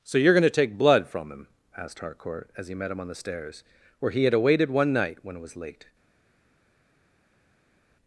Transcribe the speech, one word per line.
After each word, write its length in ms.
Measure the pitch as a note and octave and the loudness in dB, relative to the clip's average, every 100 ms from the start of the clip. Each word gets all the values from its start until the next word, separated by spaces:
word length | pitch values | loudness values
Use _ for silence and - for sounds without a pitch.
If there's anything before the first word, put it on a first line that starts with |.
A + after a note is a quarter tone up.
"So 140 | - C3+ | 0 4
you're 160 | D3+ | 6
going 100 | F3+ | 6
to 60 | E3 | 4
take 300 | - C3 G2+ | 2 -2 2
blood 280 | C#3+ B2+ E2+ | 4 4 2
from 240 | F2 D2+ | -10 -10
him?" 160 | C#2+ D2 _ _ - | -16 -20 _ _ -16
asked 220 | E2+ - | -14 -12
Harcourt, 500 | E2 D2+ - E2 - - | -14 -12 -12 -12 -12 -16
as 100 | F2+ | -12
he 60 | |
met 160 | F#2+ F#2+ | -8 -8
him 100 | F#2 | -8
on 80 | F2 | -10
the 60 | |
stairs, 500 | E2+ G2+ F2 D#2 - _ _ _ _ | -10 -10 -10 -12 -16 _ _ _ _
where 120 | B2 | -2
he 120 | A#2+ | 2
had 100 | C3 | 4
awaited 380 | A#2 B2+ D#3 D3+ | 4 4 2 2
one 220 | C3+ C#3+ | 0 0
night 260 | C3 F2+ - | 0 -2 -6
when 140 | F#2+ | -14
it 60 | F2+ | -14
was 140 | E2 | -14
late. 340 | F2 D#2+ - - _ _ _ _ _ _ _ _ _ _ _ _ _ _ _ _ _ _ _ _ _ | -12 -14 -14 -20 _ _ _ _ _ _ _ _ _ _ _ _ _ _ _ _ _ _ _ _ _